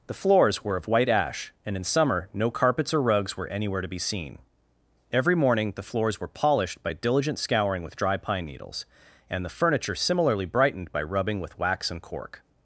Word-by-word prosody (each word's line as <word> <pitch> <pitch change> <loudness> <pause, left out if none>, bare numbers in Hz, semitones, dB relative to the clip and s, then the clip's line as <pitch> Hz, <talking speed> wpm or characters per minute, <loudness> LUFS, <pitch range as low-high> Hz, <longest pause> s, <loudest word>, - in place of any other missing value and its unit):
The - - -6
floors 195 -1 +4
were 100 -3 -1
of 85 - -10
white 115 +3 +3
ash, - - 0
and 100 -2 -4
in 95 - -7
summer 95 - +2
no 110 +3 0
carpets 125 +6 +1
or 155 - +3
rugs 105 -5 +1
were - - -5
anywhere 100 -2 -3
to 95 - -6
be 90 -1 -8
seen. 85 -6 -4 0.7
Every 160 +9 +4
morning 120 - +2
the 100 - -8
floors 110 -1 -2
were - - -7
polished 150 -1 0
by - - -3
diligent 140 +5 0
scouring 100 -6 0
with 80 - -12
dry 95 +1 0
pine 95 -2 -4
needles, 70 -5 -10 0.4
and 90 0 -4
the - - -7
furniture 165 - +1
similarly 165 - +2
brightened 105 - +1
by 75 - -2
rubbing 100 +5 -2
with 85 -1 -10
wax - - 0
and - - -9
cork. - - -12
105 Hz, 200 wpm, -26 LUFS, 95-130 Hz, 0.7 s, floors